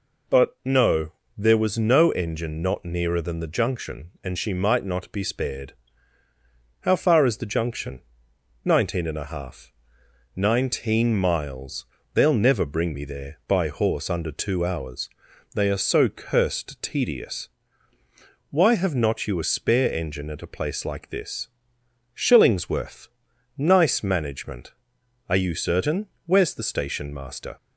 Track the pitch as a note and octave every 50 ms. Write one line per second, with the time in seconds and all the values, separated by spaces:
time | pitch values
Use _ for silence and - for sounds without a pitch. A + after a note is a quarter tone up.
0 | _ _ _ _ _ _ C3+ B2+ B2 - _ _ _ C3 C3+ C3 A#2+ F#2+ E2 D#2+
1 | D#2+ D#2+ _ _ _ _ _ G#2+ G#2 A2 A2+ G#2+ A2 G#2+ - A#2 A2 G#2+ B2 D3
2 | E3+ E3 - - F2 E2 E2 D#2 E2 D#2 D#2 D#2 E2+ F#2 G2 - - F2 E2 F2
3 | F2 E2+ F2 F2 D#2+ E2+ E2 E2 E2 D#2 - - A2+ B2+ C3 A#2+ - - B1+ A1+
4 | D#2 F2 _ _ - F#2+ F2+ - - A2 F#2 F#2 F#2+ G#2 A#2+ A#2+ - F#2+ F2+ F#2
5 | - - - G2+ F#2+ - - - D#2+ C#2+ C2+ C#2 C#2 C2 - _ _ _ _ _
6 | _ _ _ _ _ _ _ _ _ _ _ _ _ _ _ _ - F#3 F#3 -
7 | - F3+ E3+ D#3+ C#3+ B2 A2 - A#2 G#2+ - B2 A2+ A#2+ - - - B2+ C2 -
8 | _ _ _ _ _ _ _ _ _ _ _ _ _ F3 E3+ C#3 G#2 - - F#2
9 | E2 D#2+ D2+ D#2 C#2+ D2 E2 D2 C#2 B1+ - - - _ _ _ _ _ _ _
10 | _ _ _ _ _ _ _ F#2+ G2 G#2 A#2 B2 C3 B2+ - - - A2+ A2 A2+
11 | A#2 A#2+ A2+ G2+ F#2 F2+ E2+ D#2 D2+ C#2+ C2+ C2 C2+ C2+ - - - _ _ _
12 | _ _ _ A2+ C3 D#3 D3 G#2+ G2+ C3 C3+ G#2 E2+ C#2+ D2 D#2+ E2+ E2+ D2 C#2
13 | C#2+ C#2 C#2 C#2 C#2 C#2 C#2+ _ _ - G2+ F#2 E2+ D2+ D#2 - G#2 G2 D#2+ D2
14 | - - F2+ E2+ D#2+ D#2+ D2 - - - F#2+ F2 E2+ F2+ F2+ D2+ C2+ C2 B1+ -
15 | - - _ _ _ _ - - _ _ _ G#2 G2+ G2+ G2 F#2+ - - - D#3
16 | C3+ A2 - - - - - B2 F#2+ D2 - - - - - _ - - - C#3+
17 | B2+ F2+ C#2+ B1 - - - - - _ _ _ _ _ _ _ _ _ _ _
18 | _ _ _ _ - - _ _ _ _ - C#3+ F#3 A3+ A#3+ F3+ F3+ F3+ D3 B2
19 | A2+ A2 A2+ - - - G2 E2+ D#2 - - - _ - A#2 B2+ C3+ A#2 - E2
20 | E2 D#2 D2+ D2+ D2 D2+ D2+ D2 - - - - D#2+ D2 C#2+ - - D#2+ D2 C#2
21 | - _ C2+ B1 A1+ - - - - _ _ _ _ _ _ _ _ _ _ _
22 | _ _ _ - - - B3 A#3 F#3 C3+ G#2 F2 - - D#2+ C#2+ A#1 - - -
23 | - _ _ _ _ _ _ _ _ _ _ C3+ C#3 E3 F#3+ F#3 E3+ C3+ - -
24 | - G2 F#2+ E2+ D#2 D2 C#2 - - - C2+ A#1+ - - _ _ _ _ _ _
25 | _ _ _ _ _ - F2+ G2 F#2 F2+ D#2+ - - F2+ E2+ F#2 - D3 D#3+ G3
26 | G#3+ _ _ _ _ E3 F3+ G3+ F#3 - - - - - - - C#2+ C#2 - -
27 | D2 C#2+ C#2+ C#2 C2+ B1+ - - - B1+ A1 _ _ _ _